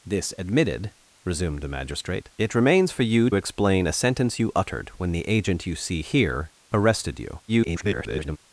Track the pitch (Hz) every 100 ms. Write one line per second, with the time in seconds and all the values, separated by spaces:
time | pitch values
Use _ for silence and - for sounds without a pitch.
0 | - 98 - - 90 127 135 62 101 _
1 | _ _ 90 82 87 71 71 67 67 71
2 | - 90 - - 110 120 127 185 185 -
3 | 117 113 120 101 - - 101 95 87 -
4 | 123 131 123 - 113 - - 58 - -
5 | 90 85 - 110 101 85 - 82 - 85
6 | 76 143 92 64 78 _ _ 107 107 110
7 | - - 55 - - 113 113 85 101 -
8 | - 78 76 147 _